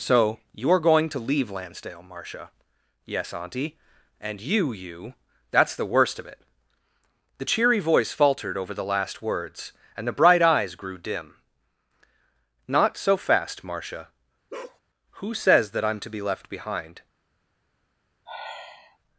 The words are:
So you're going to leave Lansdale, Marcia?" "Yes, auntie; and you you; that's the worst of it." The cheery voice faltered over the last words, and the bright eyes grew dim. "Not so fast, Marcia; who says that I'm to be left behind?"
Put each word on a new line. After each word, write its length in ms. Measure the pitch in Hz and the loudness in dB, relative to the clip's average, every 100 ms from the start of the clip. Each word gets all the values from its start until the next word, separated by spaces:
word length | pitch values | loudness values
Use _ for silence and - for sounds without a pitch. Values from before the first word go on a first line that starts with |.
So 380 | - 123 107 113 _ | 4 4 4 0 _
you're 280 | - 131 180 | -4 2 4
going 300 | 165 160 160 | 6 4 4
to 100 | 139 | -4
leave 320 | 117 147 110 | -2 -2 -2
Lansdale, 500 | 95 92 87 95 87 | -6 -8 -10 -12 -14
Marcia?" 480 | 92 90 85 85 82 _ _ _ _ _ | -14 -14 -12 -12 -14 _ _ _ _ _
"Yes, 300 | - 101 - | -6 -6 -4
auntie; 420 | 90 87 123 151 _ _ _ _ _ | -8 -6 -6 -6 _ _ _ _ _
and 220 | 107 104 | -10 -8
you 320 | 113 214 151 | -2 0 0
you; 400 | 101 90 85 107 - _ _ _ | -4 -10 -12 -12 -16 _ _ _
that's 240 | 120 151 | 2 2
the 100 | - | 0
worst 320 | 104 120 123 - | 0 2 2 -2
of 80 | |
it." 160 | 82 - _ _ _ _ _ _ _ _ _ _ | -14 -20 _ _ _ _ _ _ _ _ _ _
The 80 | |
cheery 340 | - - 240 226 | -4 2 2 2
voice 320 | 160 151 113 | 4 4 2
faltered 460 | - 147 135 101 95 | 2 2 2 -4 -4
over 160 | 92 | -4
the 180 | 101 98 | -4 -2
last 300 | 98 95 - | -2 -2 -6
words, 520 | 110 92 85 - - _ _ | -4 -2 -4 -12 -16 _ _
and 120 | - 117 | -6 -6
the 120 | 113 | 4
bright 220 | 165 175 | 6 6
eyes 320 | 165 139 98 | 4 4 0
grew 240 | 87 95 92 | -6 -10 -8
dim. 400 | 107 95 78 _ _ _ _ _ _ _ _ _ _ _ _ _ - | -6 -6 -8 _ _ _ _ _ _ _ _ _ _ _ _ _ -2
"Not 300 | 139 208 - | 2 2 0
so 180 | - | 0
fast, 480 | 196 - 110 82 - | 0 4 2 2 -12
Marcia; 440 | 95 87 - 85 82 _ _ _ _ - - _ _ _ _ - | -8 -8 -8 -12 -14 _ _ _ _ -14 -14 _ _ _ _ -10
who 100 | 202 | -8
says 380 | 226 - 156 107 | 0 6 6 4
that 120 | 110 | -2
I'm 160 | 107 107 | -2 -2
to 80 | 113 | -6
be 120 | 107 | -4
left 280 | 101 95 - | -2 -4 -6
behind?" 520 | 92 110 95 80 85 _ _ _ _ _ _ _ _ _ _ _ _ - - - - - - _ _ _ | -10 -6 -6 -6 -20 _ _ _ _ _ _ _ _ _ _ _ _ -18 -14 -14 -14 -18 -20 _ _ _